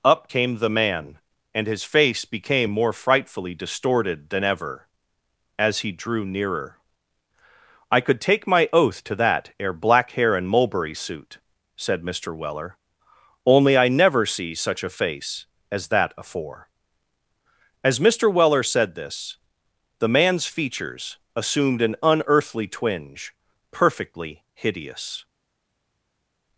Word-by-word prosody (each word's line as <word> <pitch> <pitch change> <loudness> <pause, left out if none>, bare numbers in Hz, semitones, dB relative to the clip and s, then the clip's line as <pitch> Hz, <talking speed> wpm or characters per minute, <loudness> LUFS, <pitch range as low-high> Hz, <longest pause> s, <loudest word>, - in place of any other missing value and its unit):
Up 160 0 +4
came 125 -4 0
the 115 0 0
man, 90 -9 -1 0.3
and 110 -1 -2
his 110 -3 -4
face 150 -6 +3
became 115 +2 -1
more 110 +2 0
frightfully 100 -6 0
distorted 95 - -2
than 95 - -3
ever, 100 -2 -3 0.7
as 105 0 +1
he 110 - -3
drew 110 +4 -5
nearer. 95 0 -5 1.1
'I - - +6
could - - 0
take 205 +2 +2
my 180 -3 +4
oath 165 +1 +3
to - - -5
that - - +1
'ere 95 -1 -3
black 120 +8 +3
hair 115 -2 +2
and 90 0 -3
mulberry 110 -8 +1
suit,' - - -10 0.4
said 85 - -3
Mister 90 -2 -6
Weller; 80 +3 -9 0.7
'only 135 +1 +7
I 125 -1 +6
never 130 - +4
see 90 -6 -3
such - - -3
a - - -5
face 70 -1 -5 0.2
as - - -5
that - - +2
afore.' - - -12 1.1
As 135 -1 +3
Mister 225 +4 +4
Weller 160 -8 +4
said 110 -6 +1
this, - - -10 0.6
the 115 - 0
man's 175 +5 +4
features 125 - -6 0.2
assumed 135 -5 0
an 110 -2 +1
unearthly 150 -8 +2
twinge, 85 -10 -6 0.4
perfectly 80 -2 -1
hideous. - - -7
115 Hz, 130 wpm, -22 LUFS, 95-135 Hz, 1.1 s, only